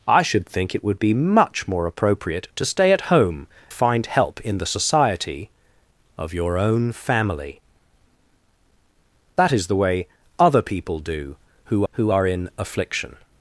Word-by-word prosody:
"I - - +6
should - - 0
think 90 -1 -4
it - - -4
would 100 -2 -2
be 110 -1 +3
much 190 - +3
more 90 -3 -2
appropriate 100 +4 -2
to - - -3
stay 190 0 +4
at 195 - +5
home 90 - +2 0.2
find 120 -2 +1
help - - 0
in 105 -2 -4
the 90 - -5
society - - +1 0.7
of 80 +1 -8
your 85 0 -2
own 115 +4 +1
family. 100 -11 -3 1.7
That 180 -5 +4
is 100 -8 +1
the 100 - -1
way 90 -2 0 0.3
other - - +7
people 80 - -6
do 75 -3 -8 0.3
who 100 -1 0
who 110 -2 0
are 95 -1 +3
in 90 -1 -3
affliction." - - -5
100 Hz, 150 wpm, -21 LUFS, 85-115 Hz, 1.7 s, other